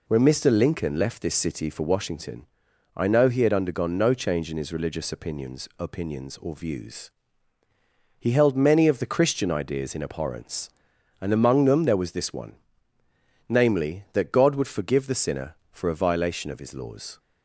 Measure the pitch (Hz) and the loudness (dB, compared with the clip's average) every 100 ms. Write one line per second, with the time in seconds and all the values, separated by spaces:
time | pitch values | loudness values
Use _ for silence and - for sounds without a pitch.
0 | _ 113 135 151 143 107 131 160 78 76 | _ 4 6 4 4 4 4 2 -2 -2
1 | 101 - 85 - 85 - 80 - 78 92 | -2 -2 -4 -2 -4 -4 -6 -4 -2 -2
2 | - 80 - 58 - _ _ _ _ - | -2 -10 -10 -14 -18 _ _ _ _ -4
3 | 98 113 131 123 110 98 90 80 85 90 | 2 4 4 4 2 2 -2 -2 -2 2
4 | 113 127 - 85 80 78 73 80 82 78 | 0 0 0 -2 -2 -6 -6 -4 -4 -4
5 | - 78 87 76 65 65 - - 85 - | -8 -8 -8 -8 -10 -12 -16 -10 -10 -6
6 | 85 69 67 - 87 76 82 67 55 - | -6 -8 -10 -12 -12 -8 -8 -8 -10 -18
7 | - _ _ _ _ _ _ _ _ _ | -20 _ _ _ _ _ _ _ _ _
8 | _ _ 120 127 147 131 139 156 160 131 | _ _ 0 4 4 4 4 6 4 2
9 | 117 - 165 - 92 76 71 69 67 - | -4 0 0 0 -2 -2 -2 -4 -4 -6
10 | 71 - 73 60 57 - - _ _ _ | -8 -4 -6 -6 -10 -12 -12 _ _ _
11 | _ _ 98 107 120 135 143 143 156 101 | _ _ 0 4 4 6 4 4 2 0
12 | 90 87 - 64 55 - _ _ _ _ | 0 -6 -8 -10 -12 -18 _ _ _ _
13 | _ _ _ _ _ 120 123 95 76 92 | _ _ _ _ _ 2 4 2 -2 -6
14 | - 101 87 127 139 139 135 - 92 131 | -4 -2 0 4 4 2 -4 -4 0 0
15 | 131 127 - 69 67 _ _ - 87 80 | 0 -4 -4 -4 -8 _ _ -4 -4 0
16 | 92 85 85 87 76 65 71 67 58 53 | 0 2 -2 -4 -10 -10 -12 -12 -12 -12
17 | - - _ _ | -18 -20 _ _